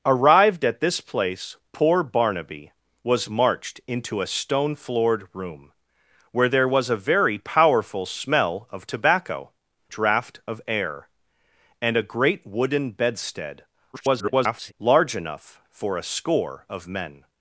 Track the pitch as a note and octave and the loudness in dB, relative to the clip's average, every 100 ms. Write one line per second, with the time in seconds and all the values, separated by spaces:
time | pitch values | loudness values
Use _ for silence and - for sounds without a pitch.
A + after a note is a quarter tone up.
0 | C3+ C3 C#3 E3+ G#3 F3 B2+ A2+ E3 - | 2 6 8 8 6 4 -2 0 -4 -4
1 | - B2 F#2+ F#2 - - _ - D#3 F3+ | -6 -4 -2 -4 -12 -18 _ 0 2 2
2 | C#3+ A#2+ A2+ F#2 D2+ D2+ D2 _ _ _ | 0 0 0 -2 -8 -16 -16 _ _ _
3 | A#2 B2 A#2 A2 B2 F2+ - - - B2 | -2 -2 0 0 2 0 -8 -16 -8 -8
4 | - G#2 F2+ - - C3+ D3 D3 - A#2 | -6 -6 -4 -6 -2 -2 -2 -6 -4 0
5 | A#2 A2 F#2+ F#2 F#2 D2 C#2+ _ _ _ | 0 0 -4 -12 -12 -12 -20 _ _ _
6 | _ _ _ A#2 B2 C3 C3 C3+ A#2 A2 | _ _ _ 0 2 4 4 2 0 -4
7 | G#2 F#3 E3 G#2+ - D#3+ D#3+ A#2+ G2+ G2 | 0 0 0 -2 -2 4 4 4 -2 -8
8 | F#2 - - D3 F#2 F#2 A2+ G2 - A2+ | -8 -8 -2 0 0 -4 -10 -16 -10 0
9 | C#3 F3+ - C#2+ C#2 _ _ _ _ - | 2 2 -2 -10 -10 _ _ _ _ -2
10 | G#2+ A2 - - - A2 - A2 F2 C#2+ | 2 2 -2 -16 -12 -10 -6 -4 -4 -8
11 | - _ _ _ _ _ _ _ A#2 A2+ | -18 _ _ _ _ _ _ _ -2 0
12 | G#2 A2+ C#3 D#3 A2+ G#2 C3 C#3+ C3+ F#2+ | -2 0 0 0 -8 -4 -2 -2 -4 -2
13 | A#2+ A#2+ - - D2+ C#2+ _ _ _ - | -2 -2 -12 -10 -12 -12 _ _ _ -6
14 | C3+ B2+ G2+ C3 A#2 A#2+ - _ G#2+ C#3+ | -2 -2 0 0 0 -4 -16 _ 4 4
15 | F3+ G#2+ E2 D2 - - _ _ G#2 F2 | 4 -4 -8 -10 -16 -20 _ _ -4 -4
16 | - - - D#3 D#2+ C#2+ - G2 E2+ F#2+ | -6 -8 -2 -2 -2 -10 -12 -12 -8 -8
17 | E2 C#2+ _ _ | -8 -14 _ _